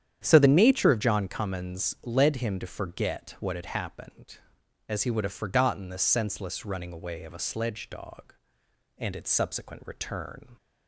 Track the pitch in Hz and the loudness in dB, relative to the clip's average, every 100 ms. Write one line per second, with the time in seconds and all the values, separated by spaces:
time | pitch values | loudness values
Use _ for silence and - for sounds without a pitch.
0 | _ _ - 156 135 147 247 - 175 113 | _ _ 6 8 10 8 6 6 4 4
1 | 117 107 95 - 101 92 90 92 - - | 2 2 0 -2 -2 -2 -4 -4 -6 -6
2 | 120 120 147 139 117 95 90 - 92 - | -2 4 4 2 -2 -2 -4 -4 -6 -2
3 | 98 80 - - 98 87 - 107 87 - | -2 -2 -10 -6 -4 -4 -4 -6 -6 -12
4 | - - - - _ _ _ _ - 107 | -16 -18 -20 -20 _ _ _ _ -6 -2
5 | 127 110 98 - 101 123 131 90 92 92 | 0 0 -2 -4 0 2 2 0 -8 -2
6 | - 120 107 - 92 - 104 92 87 85 | 0 0 0 -4 -6 -6 -6 -6 -6 -8
7 | 87 82 82 85 - 113 117 107 - - | -8 -8 -10 -8 -6 -4 -4 -4 -10 -10
8 | - - - _ _ _ _ _ _ _ | -12 -14 -20 _ _ _ _ _ _ _
9 | 110 87 - - 101 - - 85 - - | -6 -6 -4 0 0 -2 -10 -12 -10 -10
10 | - 95 80 - - 120 _ _ | -6 -6 -6 -10 -16 -20 _ _